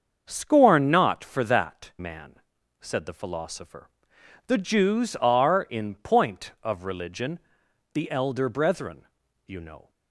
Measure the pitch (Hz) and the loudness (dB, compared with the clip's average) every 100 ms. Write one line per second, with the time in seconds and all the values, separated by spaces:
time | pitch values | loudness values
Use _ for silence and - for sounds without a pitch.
0 | _ _ - - - 294 247 156 139 170 | _ _ -14 -12 4 8 8 8 4 4
1 | 143 82 - 135 110 120 82 _ - - | 2 0 -6 -6 2 2 0 _ -20 -14
2 | 87 80 71 _ _ _ _ _ - 107 | -12 -12 -18 _ _ _ _ _ -8 -8
3 | 80 85 95 85 82 - 85 71 - _ | -8 -12 -10 -8 -10 -14 -16 -20 -20 _
4 | _ _ - - - 247 180 214 190 220 | _ _ -20 -20 -4 -4 0 2 2 0
5 | 240 - 120 123 139 190 - 117 104 98 | -4 0 2 2 2 0 -2 -8 -8 -10
6 | - 233 143 95 - _ 113 95 92 92 | 0 2 2 -6 -18 _ -8 -6 -6 -8
7 | 87 92 127 170 _ _ _ _ _ 151 | -10 -8 -8 -8 _ _ _ _ _ -6
8 | 165 143 135 127 131 120 156 185 113 69 | -4 -4 -4 -2 -4 0 0 -2 -8 -14
9 | _ _ _ _ - 95 80 73 _ _ | _ _ _ _ -16 -14 -14 -18 _ _
10 | _ | _